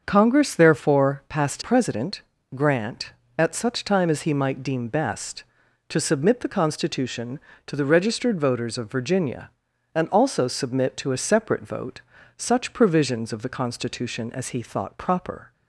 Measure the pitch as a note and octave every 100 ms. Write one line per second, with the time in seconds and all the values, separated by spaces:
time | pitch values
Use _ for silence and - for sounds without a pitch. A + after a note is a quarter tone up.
0 | - G3+ A3+ C#4+ C#4 - E3 D3+ - C#3+
1 | C#3 C#3 _ D#3 C#3+ - - B3+ - G#2
2 | D3+ - _ _ _ B2+ D3 C3 G#2+ -
3 | - _ _ - E3 - A#3 - - G3
4 | F3 D3 E3 C#3+ C3+ C3+ C3+ C3 A#2 D3
5 | C3+ F#2+ - - - _ _ _ _ E3
6 | - D3 E3 B3 C#4 - D#3 - E3 -
7 | B2 - A#2+ C#3 _ - - C#3+ C#3 E3+
8 | G3+ A3 B3 F#3 C#3 B2 A#2 A#2 G#2+ C3
9 | B2 F#3+ D3 - - _ _ _ _ D#3+
10 | D#3+ G#3 C4+ - B2+ - B2+ C3 C3 -
11 | C#3+ B2+ - A3 - - A2 A2 B2 -
12 | _ - - - - B3 - - A3 D#3+
13 | C3 A#2 A2+ A2 B2+ - B2 - A#2+ -
14 | B2 - A2+ C3 - C3 - A#2+ F#2+ -
15 | - F3+ - - - _